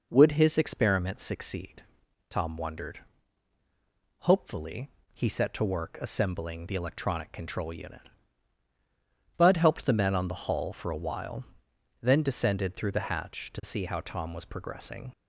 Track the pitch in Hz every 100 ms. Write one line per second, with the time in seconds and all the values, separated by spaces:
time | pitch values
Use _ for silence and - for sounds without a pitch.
0 | _ 127 156 151 156 - - - 110 95
1 | 87 101 - - - 92 90 - - _
2 | _ _ _ 101 82 82 80 80 78 -
3 | - _ _ _ _ _ _ _ _ _
4 | _ _ - 196 - 85 78 104 135 _
5 | _ - 117 - 107 - 104 90 82 -
6 | - - 98 87 82 82 85 95 85 -
7 | 101 82 80 - 82 - 82 85 82 -
8 | - _ _ _ _ _ _ _ _ _
9 | _ _ _ - 180 175 160 - - 110
10 | 98 95 92 90 - 76 80 - 87 80
11 | 82 90 92 123 - - _ _ _ _
12 | 117 147 147 - 113 98 95 - 104 101
13 | - 82 - - - - - 107 90 87
14 | - 92 82 82 - - 101 - - 107
15 | 127 -